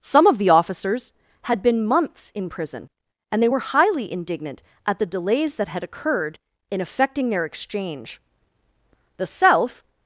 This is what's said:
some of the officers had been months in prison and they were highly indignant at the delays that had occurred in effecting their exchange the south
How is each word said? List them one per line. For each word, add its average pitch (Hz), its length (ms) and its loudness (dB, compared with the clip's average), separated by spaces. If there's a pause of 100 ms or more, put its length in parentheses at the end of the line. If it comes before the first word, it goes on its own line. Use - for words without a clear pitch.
some 311 240 6
of 294 140 4
the 190 100 4
officers 185 640 2 (300)
had 226 180 -2
been 226 240 2
months 277 480 -2
in 190 160 -6
prison 147 420 -10 (420)
and 226 120 2
they 233 60 4
were 254 280 -2
highly 311 360 2
indignant 160 520 -8 (220)
at 202 140 0
the 214 80 0
delays 202 480 -2
that 196 140 -4
had 165 140 -6
occurred 180 560 -4 (320)
in 190 100 -4
effecting 262 500 -2
their 180 140 0
exchange 156 760 -10 (960)
the 185 100 -4
south 247 560 2 (220)